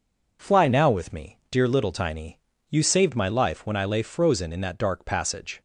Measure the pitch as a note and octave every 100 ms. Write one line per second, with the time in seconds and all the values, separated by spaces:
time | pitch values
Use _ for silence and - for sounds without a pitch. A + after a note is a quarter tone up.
0 | _ _ _ _ - G3 D3+ B2+ D#3 G2
1 | - E2 C#2+ _ _ B2+ B2+ C3+ C3 -
2 | E2+ D#2+ D#2+ - _ _ _ D3+ D3+ F#3
3 | F#3+ A#2 F#2+ A2+ G#2+ D#2 - G2+ G2 A2
4 | A2 - E3+ G#2+ E2+ E2+ F#2+ E2+ G2+ F2+
5 | - F#2 D#2 - - -